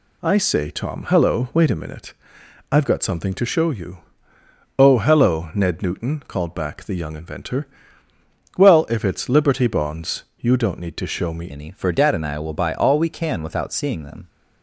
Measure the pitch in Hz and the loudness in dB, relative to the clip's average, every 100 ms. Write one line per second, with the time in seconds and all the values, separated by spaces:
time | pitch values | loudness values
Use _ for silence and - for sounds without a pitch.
0 | _ _ 165 202 - 80 76 - 82 78 | _ _ 0 2 2 0 -2 -4 -6 -6
1 | - 175 98 87 127 165 156 85 - - | 0 2 4 2 0 2 2 0 -6 -12
2 | - - _ - - - _ 147 143 92 | -16 -20 _ -20 -20 -20 _ 0 2 0
3 | - 87 98 95 120 - 165 110 85 92 | 0 -2 -4 -4 -2 0 -2 -4 -10 -14
4 | _ _ _ _ _ _ _ - 139 123 | _ _ _ _ _ _ _ 4 6 6
5 | 107 156 107 80 80 101 92 82 92 92 | 4 4 4 2 -4 0 0 0 -4 -4
6 | 123 151 - 98 87 87 76 - - 92 | -6 -6 -4 -4 -4 -4 -6 -8 -6 -6
7 | 78 76 80 73 - 127 - _ _ _ | -6 -8 -10 -12 -6 -6 -6 _ _ _
8 | _ _ _ _ _ - 196 160 - 113 | _ _ _ _ _ 6 8 8 4 0
9 | 101 - - 139 147 127 120 87 76 82 | 0 -2 2 2 2 0 0 0 -2 -6
10 | 82 - _ _ 120 123 113 - 85 - | -8 -8 _ _ 0 2 0 -2 -8 -6
11 | 90 - 85 82 85 71 76 - 92 87 | -8 -4 -4 -4 -8 -10 -14 -4 -2 2
12 | 147 98 78 76 78 78 85 - 120 151 | 0 0 -4 -4 -6 -2 -2 0 0 2
13 | 165 - 165 107 78 85 - - 143 90 | -2 -4 -6 -4 -4 -6 -4 -4 -4 -6
14 | 71 - 87 _ _ _ | -8 -14 -20 _ _ _